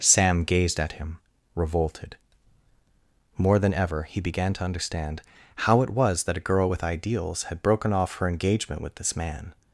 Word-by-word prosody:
Sam 90 -4 +7
gazed 90 +1 +2
at 75 +2 -2
him, 80 +3 -11 0.4
revolted. 80 -1 -2 1.2
More 100 +3 +5
than 100 -1 +2
ever 85 -5 -1
he 85 +5 -7
began 90 +1 -2
to 95 - -7
understand 85 -3 -5 0.4
how 115 +3 +5
it 130 - 0
was 120 -10 +2
that 85 - -3
a - - -6
girl 95 -1 +2
with 90 -1 -3
ideals 85 +8 -3
had 85 0 -10
broken 110 +1 +2
off 95 0 0
her 90 - -1
engagement 95 +5 -1
with - - -10
this - - -1
man. 80 -2 -7
90 Hz, 175 wpm, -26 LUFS, 85-95 Hz, 1.2 s, Sam